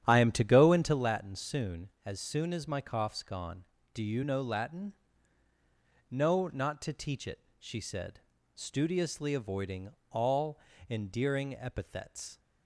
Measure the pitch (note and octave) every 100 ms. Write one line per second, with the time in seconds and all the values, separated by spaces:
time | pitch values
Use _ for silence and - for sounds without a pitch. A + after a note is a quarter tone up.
0 | - A#2+ A#2 - G#2+ B2+ D#3+ F3 D#3+ D3
1 | A#2+ G#2+ G2+ F#2+ - D3 G#2+ E2+ F#2+ _
2 | G#2 G2 - D3+ E3 F3 D3+ C#3+ - A2+
3 | G#2+ - - F#2+ E2+ F2+ - _ _ -
4 | G#2+ A2+ C#3+ C3+ B2+ G#2+ B2+ E3 G3+ -
5 | _ _ _ _ _ _ _ _ _ _
6 | _ B2+ D#3 F#3 F3+ C3+ C#3 D3 - C#3+
7 | - C3+ - - _ _ - A2+ - F#2+
8 | F#2+ - _ _ _ - - C3+ D#3+ F3+
9 | E3 - D3 C#3 G#2 G2 F#2+ F#2 F#2+ -
10 | _ A#2 A#2+ C3+ D#3 D3 - - - A2+
11 | G2+ A#2 C#3 C#3 C#3 C3+ B2 - - -
12 | - - - - _ _